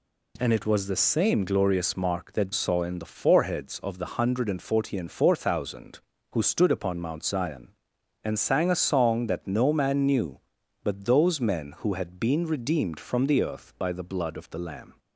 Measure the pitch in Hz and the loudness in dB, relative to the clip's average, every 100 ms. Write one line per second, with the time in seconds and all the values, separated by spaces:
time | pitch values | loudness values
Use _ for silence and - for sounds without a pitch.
0 | _ _ _ - 120 110 107 104 98 95 | _ _ _ -2 0 2 2 0 0 0
1 | - 156 214 135 92 98 98 95 - - | 0 2 2 2 2 2 4 2 0 -2
2 | 92 87 - - 95 - - 87 87 90 | -2 -2 -2 -2 -2 -2 0 0 0 -6
3 | - - 147 175 92 82 69 - 98 92 | -10 -2 4 4 4 -4 -6 -8 -8 -6
4 | 87 - 120 123 110 92 - 110 107 98 | -6 0 0 0 -2 -4 0 -2 0 -6
5 | 85 - 156 170 - 85 69 64 52 - | -6 2 2 2 0 -2 -4 -10 -16 -20
6 | _ _ _ 113 107 - 180 127 98 87 | _ _ _ 0 0 2 2 2 0 -4
7 | 85 80 - 98 87 67 60 _ _ _ | -6 -6 -4 -2 -2 -6 -16 _ _ _
8 | _ _ 110 107 - 139 175 180 - 139 | _ _ -4 -2 0 2 2 0 2 2
9 | 120 113 117 90 - 101 135 156 139 139 | 4 2 0 -2 0 2 2 2 0 2
10 | 139 135 82 65 _ _ _ _ 107 98 | 2 2 0 -6 _ _ _ _ -4 -4
11 | 101 131 175 151 117 85 71 - 107 92 | 2 4 4 0 -2 -2 -6 -6 -4 -2
12 | 87 90 117 151 165 151 120 165 95 76 | -6 -2 0 0 0 -4 0 0 0 -4
13 | - 123 139 139 82 67 - _ 92 87 | -4 0 2 2 0 -4 -16 _ -4 -4
14 | 90 95 82 80 - 82 87 69 58 - | -4 -4 -4 -6 -10 -8 -8 -8 -16 -20
15 | _ | _